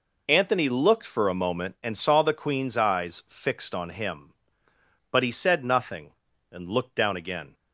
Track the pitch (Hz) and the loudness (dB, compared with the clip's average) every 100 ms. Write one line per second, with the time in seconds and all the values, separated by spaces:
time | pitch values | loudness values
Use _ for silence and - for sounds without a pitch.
0 | _ _ - 156 196 196 143 123 165 220 | _ _ 2 2 4 0 2 2 4 2
1 | - - 101 92 90 87 92 - 117 104 | 0 0 0 2 -2 -2 -6 -8 -8 -4
2 | - 151 156 151 147 135 135 117 107 92 | 2 4 2 -2 -4 -4 -2 0 2 2
3 | 87 - _ - 143 - - 95 85 87 | -2 -10 _ -6 -6 -4 -6 -6 -6 -6
4 | 101 76 76 _ _ _ _ _ _ _ | -6 -6 -14 _ _ _ _ _ _ _
5 | _ 131 127 - 185 175 123 127 - 90 | _ 0 0 0 0 0 2 0 0 -12
6 | 73 _ _ _ _ 90 87 113 123 - | -14 _ _ _ _ -12 -4 -4 -2 0
7 | 107 92 85 90 71 _ _ | 0 0 -6 -10 -10 _ _